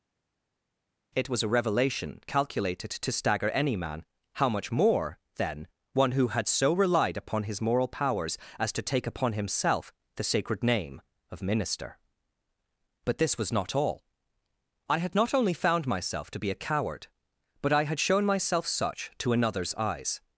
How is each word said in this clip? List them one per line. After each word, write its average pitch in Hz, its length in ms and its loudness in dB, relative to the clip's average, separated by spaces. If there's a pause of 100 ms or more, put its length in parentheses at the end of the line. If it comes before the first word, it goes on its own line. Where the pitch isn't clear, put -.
(1160)
It 131 140 0
was 120 140 0
a 110 40 0
revelation 117 760 0
calculated 107 640 -2
to - 220 -4
stagger 104 380 0
any 135 260 0
man, 80 280 -6 (300)
how 131 160 0
much 104 220 -2
more, 120 480 2 (160)
then, 78 320 -4 (240)
one 131 200 4
who 131 160 4
had 107 200 -2
so 147 260 2
relied 175 440 2
upon 107 260 -2
his 101 180 -4
moral 123 260 2
powers 104 480 -2 (220)
as 110 140 0
to - 100 -2
take 127 240 0
upon 117 280 0
himself 104 580 0 (240)
the 107 80 -4
sacred 110 400 0
name 95 380 0 (280)
of 90 120 -10
minister. 95 580 -2 (1040)
But 120 140 -2
this 160 180 2
was 107 140 -2
not 104 240 0
all. 135 260 0 (880)
I 151 80 2
had 175 160 -2
not 226 200 4
only 220 200 4
found 165 320 2
myself 92 460 -2
to - 80 -6
be 98 100 0
a 95 60 0
coward, 117 520 -4 (540)
but 143 100 2
I 147 120 4
had 147 160 -2
shown 202 260 2
myself 190 400 2
such - 540 -4
to 120 140 2
another's 110 420 2
eyes. 90 440 -2 (180)